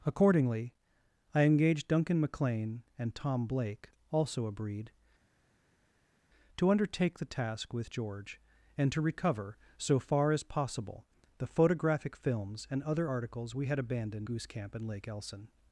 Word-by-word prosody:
Accordingly, 135 - +4 0.6
I 150 -1 +6
engaged 150 0 +6
Duncan 165 +1 +3
MacLean 120 -6 -1
and 115 -2 -4
Tom 130 -2 -2
Blake, 115 -4 -4 0.2
also 150 -6 +1
a 110 - -4
breed, 105 +1 -7 1.7
to 180 +1 +4
undertake 195 -3 +3
the - - -4
task 110 -3 -5
with 115 -2 -4
George, 105 -4 -7 0.4
and 140 -2 +3
to 160 +4 0
recover, 155 - -1 0.2
so 140 -3 +3
far 145 +4 +3
as 155 - +2
possible, 115 -7 -5 0.3
the 130 - -5
photographic 160 -3 +3
films 110 -6 -4
and 135 0 -2
other 155 +2 0
articles 120 -2 -5
we 140 0 -2
had 145 0 0
abandoned 110 -4 -4
Goose 115 0 -5
Camp 105 -1 -10
and 110 -1 -6
Lake 105 0 -8
Elson. 105 0 -10
125 Hz, 145 wpm, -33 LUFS, 110-150 Hz, 1.7 s, I